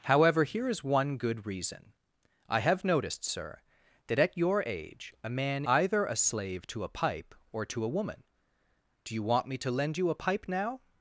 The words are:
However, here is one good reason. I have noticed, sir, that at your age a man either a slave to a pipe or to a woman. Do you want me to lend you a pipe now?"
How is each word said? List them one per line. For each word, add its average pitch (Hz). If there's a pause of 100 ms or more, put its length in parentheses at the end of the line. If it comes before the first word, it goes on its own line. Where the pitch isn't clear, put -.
However, 156
here 226
is 233
one 139
good 113
reason. - (560)
I 113
have 165
noticed, 151
sir, - (480)
that 117
at 170
your 180
age - (100)
a 110
man 139
either 185
a 113
slave 95
to 107
a 87
pipe - (180)
or 110
to 113
a 113
woman. 196 (840)
Do 113
you 110
want 120
me 131
to 131
lend 143
you 180
a 151
pipe -
now?" 208 (200)